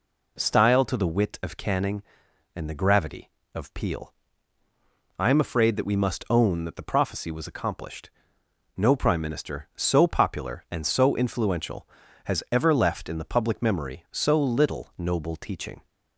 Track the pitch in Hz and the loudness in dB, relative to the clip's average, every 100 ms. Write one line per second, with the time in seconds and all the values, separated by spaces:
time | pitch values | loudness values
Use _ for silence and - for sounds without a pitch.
0 | _ _ _ - - 120 113 127 131 117 | _ _ _ -6 0 4 6 4 2 0
1 | 90 85 104 - 90 - - 95 98 104 | 0 0 -2 -4 -10 -6 -2 0 -2 -4
2 | - _ _ _ _ 87 78 76 95 101 | -10 _ _ _ _ -8 -6 0 4 4
3 | 78 - - _ _ 80 73 - 98 62 | 2 -10 -16 _ _ -10 -10 -6 -4 -4
4 | - _ _ _ _ _ _ _ _ _ | -8 _ _ _ _ _ _ _ _ _
5 | _ - 101 147 143 123 113 107 101 101 | _ -2 2 2 2 4 4 2 0 2
6 | 98 - - 120 110 85 82 - - 139 | 2 -2 2 4 4 2 -4 -8 -2 0
7 | 139 - 85 80 78 - 110 95 - - | 0 -4 -8 -8 -8 -6 -6 -6 -10 -12
8 | - _ _ _ _ _ _ - 107 135 | -18 _ _ _ _ _ _ 0 2 4
9 | 117 82 78 78 - 71 - - - 135 | 2 2 -2 -6 -8 -10 -10 -4 2 4
10 | 170 - 104 - 65 62 _ 87 - - | 4 2 0 0 -8 -10 _ -6 -2 2
11 | 131 - 123 - 107 87 - - _ - | 2 2 -2 0 0 0 -4 -10 _ -20
12 | - - - 92 - 123 160 143 90 - | -20 -12 -4 -4 0 0 2 4 2 0
13 | - 82 - 120 113 - 117 90 69 71 | -8 -8 -2 0 0 0 0 0 -4 -10
14 | _ - - 151 139 120 147 127 - - | _ -4 0 2 2 2 0 0 -10 -6
15 | 87 87 78 82 - 92 - - _ _ | -2 -2 -2 -8 -8 -8 -10 -12 _ _
16 | _ | _